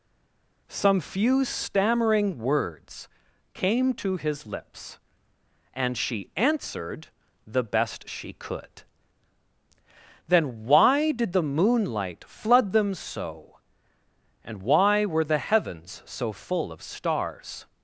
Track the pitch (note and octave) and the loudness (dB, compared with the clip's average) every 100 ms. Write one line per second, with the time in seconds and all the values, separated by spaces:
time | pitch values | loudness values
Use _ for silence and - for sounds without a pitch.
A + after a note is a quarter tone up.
0 | _ _ _ _ _ _ _ - G3 G3 | _ _ _ _ _ _ _ 2 4 4
1 | - F#3+ A3+ C4 C4 - - G3 G#3 A#3 | 0 0 2 2 0 -4 -2 0 2 2
2 | A3+ G#3+ G#3 C#3 A#2 D3 F#2+ D#2 - - | 2 2 0 0 0 0 0 -6 -18 -18
3 | - _ _ _ _ - F#3+ A#3+ C4 - | -18 _ _ _ _ -4 0 2 0 0
4 | G3 F#3 D#3 C#3+ G#2+ G2 _ - - - | -4 -2 -2 -4 -6 -8 _ -18 -18 -18
5 | _ _ _ _ _ _ _ - B2+ B2 | _ _ _ _ _ _ _ -4 -2 -2
6 | - A2 - - B3 D#4 - F#2+ E2+ B2+ | -4 -6 -6 -2 0 0 -6 -8 -6 -8
7 | - _ _ _ - B2 A2+ A2 A2+ - | -12 _ _ _ -4 -2 0 0 0 -4
8 | - - G2 - - F2 - - _ _ | -14 -12 -12 -12 -8 -8 -8 -20 _ _
9 | _ _ _ _ _ _ _ _ _ - | _ _ _ _ _ _ _ _ _ -20
10 | - - - F3 D3 A2+ A2+ D3+ A3 C#4+ | -20 -20 2 2 2 -6 4 6 8 4
11 | D#4 A#3 A3 F3+ D#3 C#3 G3+ B3 F#3 A2 | 0 0 0 2 2 2 4 4 0 -2
12 | F#2 F2 - - G#3+ B3 G#3 G#3+ G3+ F#3+ | -4 -6 -18 -8 4 4 4 0 0 -4
13 | - - F2 D#2+ D2 - _ _ _ _ | -8 -6 -6 -8 -16 -20 _ _ _ _
14 | _ _ _ _ - G#2 G2 D#3 G3+ G#3 | _ _ _ _ -12 -6 2 4 4 2
15 | G#3 D#3+ D3+ D3+ - G#3+ A#2+ E2 E2+ - | 0 0 0 0 2 0 0 -10 -12 -18
16 | - - A#2 G2+ - F3+ G2+ D#2+ - - | -14 -6 -4 -6 -4 -4 -2 -8 -12 -6
17 | F3 D3 F2 D2+ - - - _ | -2 -2 -2 -6 -16 -16 -18 _